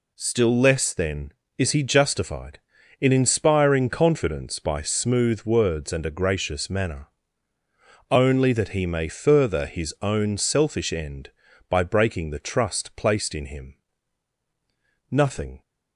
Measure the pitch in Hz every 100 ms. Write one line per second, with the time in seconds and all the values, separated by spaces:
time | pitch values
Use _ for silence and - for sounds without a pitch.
0 | _ _ - - 117 120 135 135 - -
1 | 80 73 73 _ _ - 131 151 131 143
2 | 139 - - 67 64 - _ _ _ _
3 | 135 131 127 - 156 151 143 135 123 -
4 | 165 160 80 73 65 - 82 76 76 -
5 | 120 123 120 110 107 113 101 78 71 82
6 | 78 78 92 98 - 73 - 95 92 69
7 | 69 _ _ _ _ _ _ _ _ _
8 | _ 127 131 131 131 117 98 98 90 82
9 | 82 - 147 147 127 80 69 85 80 -
10 | 101 107 104 101 - 139 151 98 - 82
11 | 76 69 - _ _ - _ 90 90 107
12 | 113 - 80 73 - 131 110 - - -
13 | 113 107 - 78 67 73 67 - _ _
14 | _ _ _ _ _ _ _ _ _ _
15 | _ 127 143 - 69 65 _ _ _